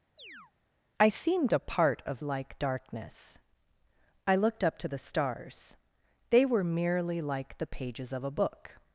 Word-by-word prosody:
I 215 +1 +8
seemed 325 - +1
a - - +5
part 170 -3 +2
of 135 - -6
like 135 -2 -5
darkness. 130 -2 -6 0.9
I 190 - +6
looked 220 +2 +1
up 165 - +2
to - - -3
the 140 -1 -6
stars. - - -4 0.5
They 245 +2 +8
were 235 -7 +2
merely 175 0 0
like 135 -2 -5
the 160 - -3
pages 130 -2 -8
of 130 0 -5
a 140 - -3
book. - - -3
165 Hz, 150 wpm, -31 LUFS, 135-205 Hz, 0.9 s, I